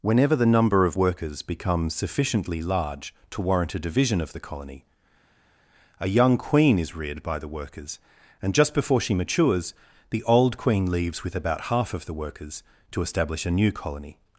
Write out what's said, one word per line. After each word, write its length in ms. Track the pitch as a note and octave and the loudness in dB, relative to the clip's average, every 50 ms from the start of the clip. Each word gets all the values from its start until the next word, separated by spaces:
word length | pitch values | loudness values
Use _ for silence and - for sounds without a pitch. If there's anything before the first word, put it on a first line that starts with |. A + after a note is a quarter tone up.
| - | 2
Whenever 320 | G#2 A2+ A#2+ C#3 C#3 D3+ | 4 4 4 4 4 4
the 140 | B2+ A#2+ A#2 | 4 4 4
number 340 | A#2 A2+ A2+ G#2+ G2 F#2+ F#2 | 6 6 4 6 6 4 4
of 140 | F2 D2+ | 4 2
workers 480 | F#2 F#2+ F2+ E2+ - E2+ D#2 D2+ - | 2 2 2 2 0 -6 -8 -8 -8
becomes 500 | - - E2+ - - F#2 F2+ E2+ E2 D#2+ | -8 -8 -8 -4 -2 0 0 2 0 -2
sufficiently 720 | - - G2+ F2 - - C#3 - - G#2+ F2 F#2 E2+ D#2+ | -2 -4 -6 -4 -2 -2 -2 0 0 -2 -2 -2 -6 -6
large 500 | E2 F2 F#2+ F2+ D#2+ D2 C#2+ C#2+ C#2+ - _ _ _ _ | -4 -2 -2 -2 -2 -4 -8 -10 -14 -16 _ _ _ _
to 100 | - - | -8 -4
warrant 340 | F#2 F#2 F#2+ F2+ E2+ D#2 - | 0 2 2 2 0 0 -4
a 60 | F2+ | -6
division 400 | D#2 E2+ D#2+ B2 C#3 A#2 A2 F2+ | -6 -2 0 0 2 2 0 -2
of 100 | D#2 - | -2 -4
the 80 | - D2+ | -8 -14
colony, 460 | - - - C#2+ C#2+ C#2 C2+ C2+ _ _ _ _ _ _ _ _ _ _ _ _ _ _ _ _ _ _ _ _ _ _ _ _ | -12 -12 -12 -12 -12 -12 -14 -18 _ _ _ _ _ _ _ _ _ _ _ _ _ _ _ _ _ _ _ _ _ _ _ _
a 80 | E2+ | -4
young 300 | G2 F#2+ A#2+ B2 B2+ B2 | 0 4 4 6 6 4
queen 420 | A#2+ - - - D3 D#3 D3 A2 F2+ | 2 0 2 2 4 6 6 4 2
is 160 | E2 - - | 0 -4 -6
reared 260 | D#2+ D2+ D2 D2 D2 | -8 -8 -8 -8 -8
by 160 | - E2+ D#2+ | -8 -6 -6
the 80 | D2+ D#2 | -6 -8
workers 540 | D2 D2+ D2+ C#2+ C#2+ - - D2 C#2+ - - _ _ _ _ _ _ _ _ | -10 -10 -10 -10 -10 -12 -16 -14 -14 -16 -18 _ _ _ _ _ _ _ _
and 140 | - G2 F#2+ | -4 0 2
just 180 | D3 D3+ - - | 2 2 2 2
before 260 | D3 C3 - C#3 A#2+ | -2 2 2 2 2
she 140 | - - G#3 | 2 2 0
matures, 600 | - - - - - E3 C3+ F#2+ F2+ F2 - - _ _ _ _ _ _ _ | 0 0 0 0 2 2 4 2 0 -2 -6 -14 _ _ _ _ _ _ _
the 140 | - A2 - | -6 -4 2
old 340 | - A#2 A#2+ B2+ B2+ A#2 | 4 4 6 6 4 0
queen 320 | - - B2+ A2 G2 F#2+ F2+ | 0 0 0 2 2 2 0
leaves 320 | F2+ F2 F2 E2+ D#2 - | 0 0 -2 -2 -4 -6
with 140 | - F2+ - | -8 -6 -6
about 340 | F2+ D2+ E2+ D#2 - - - | -4 -2 -2 -4 -4 -4 -2
half 240 | A#2+ A#2+ A#2 - - | -2 -2 -2 -2 -6
of 120 | F2 - | -8 -8
the 80 | - E2+ | -8 -8
workers 500 | D2+ D2+ D2 - - D#2 D2+ - - _ _ _ _ _ _ | -8 -8 -8 -10 -12 -14 -12 -14 -16 _ _ _ _ _ _
to 120 | - F#2+ | -6 -4
establish 440 | E2+ - - - E2 D2+ D#2+ - - | -4 -2 -2 -2 -2 -2 -4 -6 -2
a 60 | F2+ | 0
new 200 | F2 F#2 G#2+ G#2 | 2 2 2 2
colony. 480 | - - - - C#2+ D2 D2 D2 - _ _ _ _ | 0 -2 -8 -8 -8 -8 -12 -16 -18 _ _ _ _